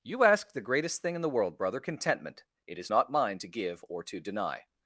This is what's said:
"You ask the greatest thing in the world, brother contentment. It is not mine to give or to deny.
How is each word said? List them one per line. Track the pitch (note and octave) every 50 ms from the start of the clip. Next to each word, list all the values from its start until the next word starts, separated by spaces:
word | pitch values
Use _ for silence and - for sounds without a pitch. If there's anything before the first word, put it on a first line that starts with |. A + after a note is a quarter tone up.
| _
"You | A#2 F#3+ C4 B3+
ask | G#3+ G#3 G3+ - _
the | _ C3+
greatest | G2+ A2+ B2+ D3 D#3 E3+ - - -
thing | F3 F3
in | E3+
the | E3 D#3
world, | C3 A#2 G2+ F2+ D#2 -
brother | F#2+ F#2+ G2+ C3+
contentment. | - - D#3+ - - - C#3 - D2+ D#2 - - _ _ _ _ _
It | - F2 F2
is | F2 -
not | G#2 A#2 C3+ -
mine | C#3 D3+ C3 G#2 G2 F#2
to | -
give | F2+ F2 A#2 F#2+ F2 F2 E2+ - _
or | F2 F2 E2+
to | - - F2+
deny. | D#2 G2+ G2 G#2 F#2+ D#2+ B1+ A#1+ - _ _ _ _